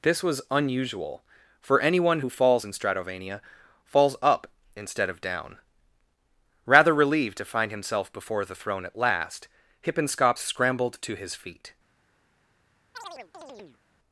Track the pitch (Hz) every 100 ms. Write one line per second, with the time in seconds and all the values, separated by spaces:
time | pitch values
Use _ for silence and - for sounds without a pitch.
0 | 160 170 180 135 - 139 143 127 131 98
1 | 76 67 _ _ _ _ - 139 147 180
2 | 175 165 131 - 127 123 104 98 104 95
3 | 90 92 95 101 - - _ _ _ 143
4 | 143 135 143 - - _ _ - 104 -
5 | 95 85 92 90 - - _ _ _ _
6 | _ _ _ _ _ _ - 139 160 151
7 | 143 156 117 - 104 117 110 104 95 107
8 | 95 98 - 107 95 90 107 98 90 107
9 | 120 90 80 - - _ _ _ - 160
10 | 147 - 127 120 - - 127 127 123 -
11 | - 98 95 - 90 87 - _ _ _
12 | _ _ _ _ _ _ _ _ _ -
13 | 392 320 185 339 302 233 175 110 _ _
14 | _